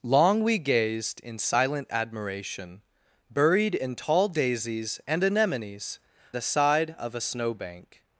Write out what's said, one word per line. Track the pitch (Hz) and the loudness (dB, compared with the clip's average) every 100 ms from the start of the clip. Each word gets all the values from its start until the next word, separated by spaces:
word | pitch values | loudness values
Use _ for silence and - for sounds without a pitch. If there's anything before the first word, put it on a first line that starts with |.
Long | 120 135 175 220 | 6 6 6 4
we | 220 220 | 2 0
gazed | 147 120 110 113 - - | 2 2 2 -2 -6 -10
in | - 113 | -12 -6
silent | - 120 131 147 135 | 0 2 2 0 -4
admiration, | 113 113 110 101 98 98 - 90 90 _ _ _ _ _ | -4 -4 -4 -6 -6 -8 -10 -12 -16 _ _ _ _ _
buried | 123 151 190 214 175 | 2 4 4 2 0
in | 127 123 | -4 -4
tall | - 165 202 | 2 2 4
daisies | 156 127 120 117 113 113 - - | 2 0 0 -2 -4 -6 -8 -4
and | 165 190 | 0 2
anemones | 208 208 131 104 101 - - _ _ - | 2 0 0 -6 -10 -12 -14 _ _ -8
the | 123 | -6
side | - 147 147 151 160 165 | -2 2 4 2 0 -6
of | 120 | -8
a | 117 | -6
snowbank. | - 120 117 107 90 87 92 - _ | -6 -2 -2 -2 -8 -10 -18 -20 _